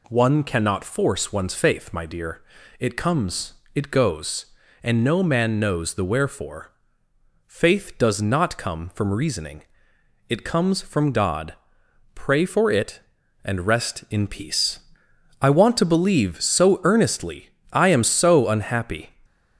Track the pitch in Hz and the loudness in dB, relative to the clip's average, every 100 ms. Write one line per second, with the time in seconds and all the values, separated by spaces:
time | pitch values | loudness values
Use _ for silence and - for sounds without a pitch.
0 | _ 117 123 151 143 123 107 95 - - | _ 2 4 2 0 0 0 -2 -6 -2
1 | 180 92 - 101 92 - 160 - - 87 | 0 0 -4 -4 -4 0 0 0 -6 -10
2 | 82 85 82 82 _ - - - 127 - | -8 -8 -10 -10 _ -20 -20 -8 -6 -2
3 | 170 170 95 - - - _ 143 143 131 | -2 0 -2 -6 -10 -16 _ -8 -2 2
4 | 113 78 - - - _ _ _ 120 117 | 2 -2 -10 -10 -14 _ _ _ 0 2
5 | 123 175 180 127 113 110 107 87 82 - | 2 2 2 0 0 0 0 -2 -4 -4
6 | 92 123 139 - 71 76 - _ _ _ | -2 -2 -2 -6 -14 -14 -20 _ _ _
7 | _ _ _ _ _ - - 208 - - | _ _ _ _ _ 2 2 2 -2 0
8 | 117 98 104 135 170 - - 82 85 - | 0 2 0 0 0 -4 -8 -8 -10 -4
9 | 101 101 156 110 76 73 _ _ _ _ | -2 0 -2 -4 -10 -16 _ _ _ _
10 | _ _ _ 117 - 165 185 190 - 147 | _ _ _ -6 -2 0 0 -2 -2 0
11 | 147 113 98 78 78 - _ _ _ _ | 0 2 0 -2 -8 -16 _ _ _ _
12 | _ - - 139 180 - 220 104 110 - | _ -10 -2 0 0 0 2 0 -2 -10
13 | _ _ _ _ - 95 90 117 - - | _ _ _ _ -6 -4 0 0 -2 -10
14 | - 107 101 - 78 - - - _ - | -6 -4 -4 -6 -6 -2 -2 -4 _ -20
15 | _ _ _ _ 139 147 220 233 175 165 | _ _ _ _ 2 6 4 4 2 4
16 | 190 175 95 82 - - 185 196 165 226 | 4 2 0 -2 -4 2 4 4 2 4
17 | 165 - 85 71 - _ _ 139 180 143 | 2 -2 -8 -12 -18 _ _ 2 4 4
18 | 107 - 175 165 104 107 101 120 113 78 | 2 2 4 4 4 0 -2 -4 -6 -12
19 | - _ _ _ _ | -14 _ _ _ _